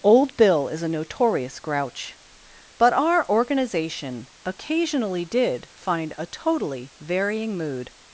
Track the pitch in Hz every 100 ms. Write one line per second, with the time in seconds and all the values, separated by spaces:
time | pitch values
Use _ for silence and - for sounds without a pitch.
0 | 202 240 277 - 214 160 135 160 165 160
1 | 160 - 233 175 131 - - 143 135 -
2 | - - - - - - - - 240 -
3 | 311 349 - 214 240 277 254 170 160 -
4 | 139 123 110 - 185 - - 320 330 285
5 | 214 180 175 240 233 123 - - - 165
6 | 160 - 170 - 320 330 175 135 127 -
7 | 151 180 202 220 220 190 156 131 127 -
8 | -